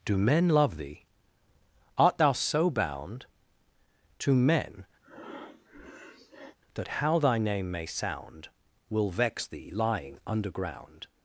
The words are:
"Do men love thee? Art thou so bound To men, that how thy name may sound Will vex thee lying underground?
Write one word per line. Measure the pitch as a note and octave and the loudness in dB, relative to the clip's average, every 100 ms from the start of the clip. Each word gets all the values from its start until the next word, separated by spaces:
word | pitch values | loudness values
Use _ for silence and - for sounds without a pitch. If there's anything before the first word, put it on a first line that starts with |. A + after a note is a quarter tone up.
"Do | - G2 | 0 2
men | G#2 D#3 F3+ | 4 4 4
love | D3+ C#3+ D#2 | 4 4 -2
thee? | C#2+ D2 _ _ _ _ _ _ _ _ _ - | -10 -12 _ _ _ _ _ _ _ _ _ 4
Art | D#3 - | 4 6
thou | D3 | 4
so | B2+ - D#3 F3 | 4 0 2 2
bound | A#2+ E2 C#2 D2+ B2 - _ _ _ _ _ _ _ _ _ | 0 -2 -4 -8 -12 -14 _ _ _ _ _ _ _ _ _
To | - | 4
men, | C3 B2+ D#3+ D2 F2+ - _ _ - - - - - _ - - - - - - - - _ _ - | 6 6 4 0 -12 -18 _ _ -18 -14 -14 -16 -20 _ -20 -20 -20 -20 -20 -20 -20 -20 _ _ -10
that | F#2+ | -6
how | - D3 E3 | -4 0 2
thy | C#3+ A2+ | 4 2
name | G#2+ G2+ F#2 | 0 0 -2
may | F2+ E2 | -4 -6
sound | - G2+ C#2+ - D2+ - _ _ _ _ | -6 -4 -6 -10 -18 -20 _ _ _ _
Will | G#2+ G2+ | -2 0
vex | F2+ A#2+ - - | 0 -2 -2 -10
thee | D#2 - | -12 -8
lying | G#2 A2+ G#2 C#2 - - | -2 -2 -2 -6 -14 -4
underground? | A2 G2+ F2 F2+ B1+ - - - _ | -4 -2 -4 -6 -8 -16 -20 -20 _